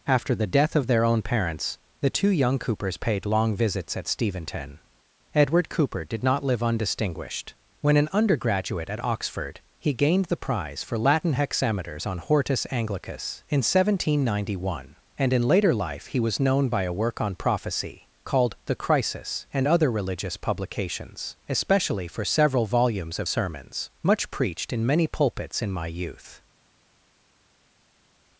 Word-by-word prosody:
After 130 -1 +3
the 110 -3 -1
death 145 - +3
of 145 -5 +3
their 115 -3 +4
own 115 -1 +3
parents, 90 -10 -1 0.2
the 140 - +3
two 200 +8 +2
young 135 -9 +3
Coopers 100 -7 -3
paid 105 -2 -2
long 110 +1 +2
visits 110 -1 -1
at - - -6
Steventon. 80 - -3 0.6
Edward 150 +4 +4
Cooper 150 -7 -1
did 115 0 -6
not 130 +2 +2
live 125 -4 0
undistinguished. 110 -5 -2 0.3
When 150 0 +5
an 145 +1 +4
undergraduate 115 - +1
at - - -5
Oxford, - - -3 0.2
he 150 - 0
gained 160 +9 +3
the 175 - -2
prize 90 - -4
for 115 - -4
Latin 150 +7 +3
hexameters 110 - -1
on 95 -3 -3
'Hortus 140 - +2
Anglicus' 110 -6 -4
in 145 -2 +2
seventeen 185 - +3
ninety 105 -5 -2
one; 75 -9 -5 0.2
and 130 -2 +2
in 125 -1 +4
later 185 +6 +5
life 80 -9 -4
he 125 - -1
was 115 +2 0
known 135 0 +3
by 100 -5 0
a 90 - -2
work 110 +5 -2
on 100 -3 -1
prophecy, - - -2 0.2
called 125 -5 +1
'The - - -1
Crisis,' - - -1
and 135 -1 +1
other 155 -3 +4
religious 95 -5 -3
publications, - - -5
especially 175 - +1
for 105 +5 -6
several 135 -7 +3
volumes 105 -7 +1
of - - -1
Sermons, 90 - -3
much - - +2
preached - - -2
in 115 -1 -1
many 160 +5 +4
pulpits 145 -5 -1
in 105 -3 -2
my 85 -3 -4
youth. 85 +1 -9
120 Hz, 155 wpm, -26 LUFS, 100-140 Hz, 0.6 s, When